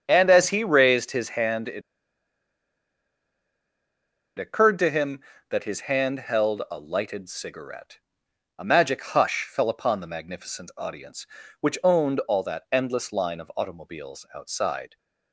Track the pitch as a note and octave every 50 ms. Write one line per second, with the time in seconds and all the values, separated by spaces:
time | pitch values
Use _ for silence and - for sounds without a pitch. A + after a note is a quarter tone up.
0 | _ - D3 F3+ F#3+ F3+ F#3 F3+ F3 - G3 G#3 A3+ G3 D3+ C#3 C3 B2+ B2+ B2
1 | A#2 - - B2+ A2+ - - A#2+ A#2 A2 A2 A2+ A2+ A#2 - G#2 - _ _ _
2 | _ _ _ _ _ _ _ _ _ _ _ _ _ _ _ _ _ _ _ _
3 | _ _ _ _ _ _ _ _ _ _ _ _ _ _ _ _ _ _ _ _
4 | _ _ _ _ _ _ _ - F#2 _ - - A3 A3 G3+ E3+ F3+ D#3+ C#3+ D#3
5 | D3 C#3+ C#3 C3 _ - - - _ _ - G#2 - A2 G2 - - - C#3 C3+
6 | C3+ C3 C#3 C3 B2 - A#2+ A2 G#2+ A2 G#2+ G#2 - - E2 D#2 D2+ D2+ F2 G2
7 | G#2+ - - G2+ F#2 F2 - - - F2 C#2+ E2 D2 C2+ C2+ - - _ - _
8 | _ _ _ _ _ _ _ _ _ _ _ - F2+ G#2 C#3 E3+ E3 C3 C3+ -
9 | - - - D3+ A#2 - - - - - - - B2 A2+ A2 - - B2+ A2 G2
10 | F2 E2 E2 D#2+ D#2+ E2 F2+ - - - - - F2+ E2 - - - F2+ F2 D2
11 | C2+ C#2 - - - _ - - - - - _ - - - - - F#3 F3+ E3
12 | D3+ C#3 C#3 C3 - - G#2 F#2+ F2+ F#2 D#2+ E2 _ _ - C3 C3 B2 B2 B2
13 | - - G#2 G2+ F#2 E2+ E2+ E2 E2 - - - G#2 F#2+ F2 E2 D#2 _ E2+ D2+
14 | C#2+ C2+ C2+ - - _ - D2 - - - - G#2 F2+ C2+ C2 C2 - _ _
15 | _ _ _ _ _ _